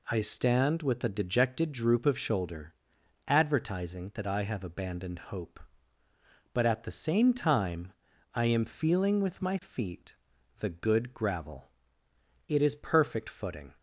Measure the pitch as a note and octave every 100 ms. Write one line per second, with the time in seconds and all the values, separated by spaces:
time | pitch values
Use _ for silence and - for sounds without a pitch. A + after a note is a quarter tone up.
0 | - A#2 G#2 - B2+ B2 C#3 D#3+ C#3+ B2
1 | A#2 G2+ F#2 B2 B2+ B2+ D#3+ B2+ A#2 A#2+
2 | C#3 B2+ - G2+ F2 D#2+ D#2 _ _ _
3 | _ _ - D3 D3+ C#3 - F#2 F2 F2+
4 | F#2+ - G2+ G2+ G2+ G#2 F2+ E2+ F#2 F2
5 | F2+ F2 - G2 F2 - - _ _ _
6 | _ _ _ _ _ B2 A#2 A2 - -
7 | - F#3 B3 B3 E3+ B2+ F#2 E2+ F2+ _
8 | _ _ _ B2 A#2 A#2 A2+ - D#3+ F3+
9 | G3 G#3 G3 - F#3 F#3+ - - G2 F2
10 | - _ _ _ _ _ G#2 E2+ A2 A2
11 | B2 - G#2+ F2 D2+ C#2 - _ _ _
12 | _ _ _ _ - D3 C#3+ C3 - D#3+
13 | D3 A2+ - - F#2+ D#2+ C#2+ -